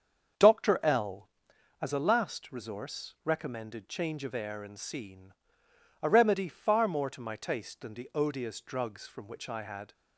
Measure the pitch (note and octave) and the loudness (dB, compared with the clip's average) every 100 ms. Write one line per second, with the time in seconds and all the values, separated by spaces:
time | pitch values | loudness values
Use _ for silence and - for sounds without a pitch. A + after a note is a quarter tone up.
0 | _ _ _ _ G#3 A3 - F#3+ D#3 B2+ | _ _ _ _ 8 10 2 2 4 2
1 | G#2 G2 - _ _ _ _ _ C#3+ C#3 | 0 -10 -16 _ _ _ _ _ -4 0
2 | D#3+ A#3 G3+ - - B2+ G#2+ G2+ C3 - | 2 2 0 -8 -10 -10 -8 -8 -8 -10
3 | - _ D#3 D#3+ D3 A#2 A2 A2+ F#2+ - | -14 _ -2 -2 -2 -8 -8 -12 -10 -6
4 | E3 D3+ C3 A#2 G#2+ G#2 G#2 G2+ - D3+ | -4 -4 -6 -6 -6 -8 -10 -12 -10 -10
5 | G2+ F#2+ F#2+ _ _ _ _ _ _ _ | -10 -16 -20 _ _ _ _ _ _ _
6 | D#3 G#3+ A3 F#3+ F3+ - - G#3+ A3 D#3 | 4 6 6 2 -2 -2 2 4 2 0
7 | C3+ - A#2 A2 - C3+ G2 - A#2+ G#2+ | -2 -4 -8 -8 -4 -4 -6 -12 -12 -10
8 | B2+ D#3 D3 C#3 A#2 - - C3 A#2 G2+ | -6 -2 -2 -2 -6 -8 -8 -4 -4 -8
9 | - - G2+ - - A2+ G#2 G2+ G#2 _ | -14 -14 -14 -12 -8 -8 -8 -10 -12 _
10 | _ | _